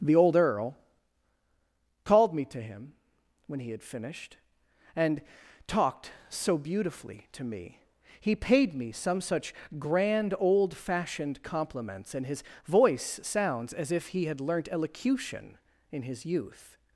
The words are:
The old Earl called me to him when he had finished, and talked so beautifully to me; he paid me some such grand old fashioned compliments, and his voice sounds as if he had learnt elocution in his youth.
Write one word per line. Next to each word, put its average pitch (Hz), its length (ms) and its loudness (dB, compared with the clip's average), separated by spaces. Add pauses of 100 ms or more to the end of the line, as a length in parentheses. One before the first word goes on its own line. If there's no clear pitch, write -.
The 147 140 4
old 170 200 8
Earl 131 420 2 (1300)
called 208 300 6
me 151 120 -2
to 127 160 -10
him 110 320 -12 (520)
when 143 140 -8
he 120 100 -8
had 110 140 -8
finished, - 540 -12 (580)
and 156 260 2 (460)
talked 170 440 -2 (180)
so - 280 0
beautifully 147 760 -6
to 139 100 -10
me; 107 380 -10 (380)
he 214 160 0
paid 247 380 4
me 123 180 -6
some 185 300 -2
such - 320 -4 (240)
grand 196 640 0
old 190 360 4
fashioned 170 680 -4
compliments, 117 720 -6
and 131 100 -2
his 139 180 -6 (220)
voice 175 560 4
sounds 135 520 -2
as 151 180 -4
if 170 160 -2
he 185 180 -2
had 151 160 -6
learnt 165 280 -2
elocution 170 920 -4 (320)
in 147 100 -6
his 123 240 -8
youth. 160 540 -6 (160)